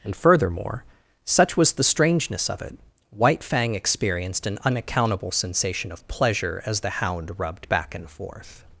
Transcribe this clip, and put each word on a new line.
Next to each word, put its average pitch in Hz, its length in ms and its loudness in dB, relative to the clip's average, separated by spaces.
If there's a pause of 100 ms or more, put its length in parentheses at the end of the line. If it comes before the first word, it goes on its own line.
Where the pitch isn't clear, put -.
And 104 120 -6
furthermore, 104 680 2 (420)
such - 300 4
was 165 180 4
the 135 100 -2
strangeness 160 680 2
of 95 120 -6
it, - 160 -12 (340)
White 117 320 4
Fang 117 320 0
experienced 92 720 -2
an 104 160 -4
unaccountable 113 680 0
sensation 92 600 -2
of - 160 -14
pleasure 98 580 0
as 110 140 -2
the 101 100 -4
hound 87 500 -4
rubbed 82 280 -6
back 82 260 -2
and 82 160 -10
forth. - 540 -14 (160)